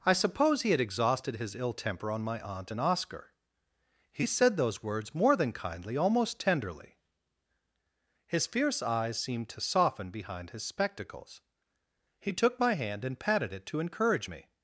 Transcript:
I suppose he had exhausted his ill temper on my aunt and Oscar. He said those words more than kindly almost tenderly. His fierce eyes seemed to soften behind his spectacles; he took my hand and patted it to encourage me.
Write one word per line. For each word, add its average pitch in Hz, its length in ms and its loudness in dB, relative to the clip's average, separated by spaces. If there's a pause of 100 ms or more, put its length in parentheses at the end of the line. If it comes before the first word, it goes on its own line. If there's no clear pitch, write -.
I 185 100 6
suppose 262 500 2
he 226 80 2
had 143 100 4
exhausted 117 540 0
his 110 200 -6
ill 123 180 -2
temper 107 360 -4
on 110 140 -2
my 113 180 -4
aunt 95 320 -8
and 110 100 -4
Oscar. - 520 -2 (760)
He 143 160 -2
said 240 300 4
those 123 260 0
words 107 320 -4
more 214 200 4
than 151 180 2
kindly 90 440 -6
almost 202 440 2
tenderly. 107 560 -2 (1300)
His 165 200 0
fierce 277 360 0
eyes 117 360 0
seemed 117 320 -4
to - 100 -14
soften 160 500 2
behind 90 400 -8
his 113 120 -10
spectacles; - 800 -6 (800)
he 202 140 -2
took 247 260 2
my 240 140 4
hand 107 320 -2
and 131 120 -4
patted 160 360 0
it 95 100 -10
to 151 160 -4
encourage 170 480 0
me. 82 220 -14 (140)